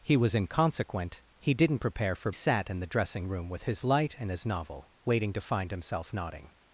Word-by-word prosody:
He 150 -3 +6
was 120 -3 +4
inconsequent, 100 - +1 0.2
he 145 - +3
didn't 155 -1 +5
prepare 100 -6 -1
for - - -3
sat - - +2
in 95 -2 -4
the 90 - -4
dressing 90 +2 -1
room 90 -2 -5
with 90 - -8
his 120 0 -2
light 140 +3 +3
and 110 -7 -5
his 90 +2 -4
novel, 90 -8 -5 0.2
waiting 115 -4 +2
to - - -2
find 95 -4 -2
himself 85 0 -5
nodding. 85 -7 -7
100 Hz, 205 wpm, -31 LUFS, 90-125 Hz, 0.2 s, He